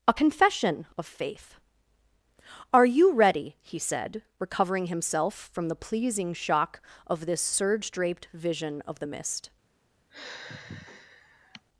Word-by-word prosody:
A 235 - +8
CONFESSION 385 - +3
OF - - -7
FAITH 480 -3 -10 1.2
"Are 250 -1 +10
you 320 +10 +7
ready?" 170 - +3
he 165 - -11
said, 220 +6 -4 0.2
recovering 185 0 -1
himself 170 +1 -2
from 175 -2 -4
the 165 - -3
pleasing 220 -6 -3
shock 155 -1 -1 0.3
of 170 -1 -4
this 170 -2 -1
serge 200 +4 +1
draped 175 -1 -4
vision 160 -4 -5
of 160 -3 -11
the 150 - -7
mist. 145 - -6
180 Hz, 115 wpm, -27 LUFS, 165-225 Hz, 1.2 s, Are